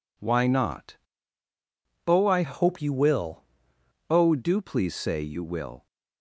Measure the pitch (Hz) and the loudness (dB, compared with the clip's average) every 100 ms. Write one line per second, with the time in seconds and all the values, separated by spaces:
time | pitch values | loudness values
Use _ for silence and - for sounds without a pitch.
0 | _ _ 107 120 123 131 101 67 - - | _ _ 0 2 4 2 0 -4 -14 -20
1 | _ _ _ _ _ _ _ _ _ _ | _ _ _ _ _ _ _ _ _ _
2 | - 180 202 180 147 - 175 180 147 131 | 0 2 2 0 -2 0 0 0 -4 2
3 | 147 131 82 - _ _ _ _ _ _ | 2 2 -4 -10 _ _ _ _ _ _
4 | _ 170 170 147 165 196 - 131 90 - | _ 2 4 2 0 -2 0 -2 -2 -2
5 | - 78 78 78 82 85 65 64 _ _ | -4 -4 -4 -6 -6 -6 -6 -12 _ _
6 | _ _ | _ _